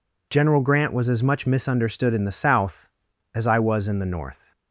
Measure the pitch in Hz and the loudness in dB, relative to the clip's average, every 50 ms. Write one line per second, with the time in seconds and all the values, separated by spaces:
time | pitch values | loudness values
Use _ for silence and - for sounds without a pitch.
0 | _ _ _ _ _ _ - 143 147 156 151 143 131 139 143 147 151 - - 123 | _ _ _ _ _ _ 0 2 2 4 2 2 2 2 2 2 0 0 -2 -2
1 | 120 123 123 110 123 135 143 - - 131 131 131 - - 127 123 113 110 - - | 0 0 0 0 2 0 0 0 0 0 0 0 0 0 0 0 0 -2 -2 0
2 | 135 123 113 107 101 98 95 - - 147 131 110 98 98 - - - _ _ _ | 0 0 0 0 -2 -2 -4 -2 0 2 2 2 2 -2 -6 -12 -20 _ _ _
3 | _ _ _ _ _ _ _ 113 110 117 110 117 113 110 110 107 98 107 104 98 | _ _ _ _ _ _ _ -4 0 2 2 2 2 2 0 0 -2 -2 -2 -2
4 | 95 92 90 82 71 67 - - - - _ _ _ _ | -2 -4 -4 -6 -8 -10 -14 -18 -20 -20 _ _ _ _